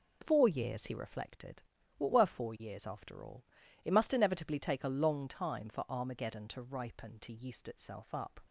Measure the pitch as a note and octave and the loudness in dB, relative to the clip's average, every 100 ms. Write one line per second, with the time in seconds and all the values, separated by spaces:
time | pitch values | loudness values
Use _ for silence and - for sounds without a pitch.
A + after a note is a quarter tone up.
0 | _ _ - D4+ A#3+ C#3 A2 A2 - G#2+ | _ _ 4 8 8 6 -2 -2 -2 -4
1 | - - - - - - _ _ _ _ | -6 -8 -8 -10 -14 -14 _ _ _ _
2 | C#3 A#3+ G3+ - A#2 A2 A2 G2 - G#2 | 4 6 6 2 -6 -6 -10 -6 -6 -8
3 | - G2 G#2+ G#2+ _ _ - _ - G3 | -12 -12 -12 -14 _ _ -20 _ 4 4
4 | - B3+ G3 F#3 - D3 - C#3 C#3 C3+ | 6 4 4 4 -2 -2 0 -2 0 2
5 | D#3 D3 C#3 - F3 A2+ A2 - - B2+ | 2 2 -6 -6 -6 -4 -6 -6 -4 -4
6 | B2+ B2+ A2+ A2 G#2+ - B2 C3 A#2+ - | -4 -4 -6 -6 -10 -10 -8 -8 -8 -10
7 | G#2+ G#2+ - A2 C3 - - - - G2+ | -14 -12 -12 -8 -6 -6 -8 -8 -8 -8
8 | - D3 - - - | -6 -6 -6 -12 -20